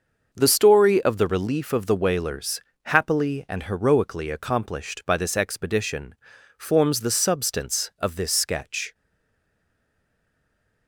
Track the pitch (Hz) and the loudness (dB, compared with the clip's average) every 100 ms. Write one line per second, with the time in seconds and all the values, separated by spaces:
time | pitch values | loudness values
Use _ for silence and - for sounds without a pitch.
0 | _ _ _ - 131 - 208 208 202 196 | _ _ _ 0 2 6 8 8 6 4
1 | - 107 95 92 101 147 147 127 98 98 | 2 2 0 2 0 -4 -2 -4 0 0
2 | 92 90 82 69 - - _ _ - 156 | 2 0 -2 -6 -8 -10 _ _ 0 0
3 | - 151 143 139 - 95 - 92 117 143 | 2 -2 -2 -6 -8 -8 -6 -2 2 2
4 | 95 82 78 76 - 123 107 76 - - | 2 -6 -8 -8 -4 -4 -4 -10 -10 -10
5 | - 87 90 104 98 - 87 107 - 76 | -2 -2 0 -2 -4 -6 -4 -2 -2 -8
6 | 67 _ _ - _ _ - 156 151 131 | -12 _ _ -20 _ _ 0 2 2 0
7 | 117 - - 165 - - 69 - - _ | -2 0 0 -2 -4 -6 -6 -6 -6 _
8 | 101 85 85 - - 80 - - - _ | -6 -4 -2 -2 -2 -6 -6 -10 -10 _
9 | _ _ _ _ _ _ _ _ _ _ | _ _ _ _ _ _ _ _ _ _
10 | _ _ _ _ _ _ _ _ | _ _ _ _ _ _ _ _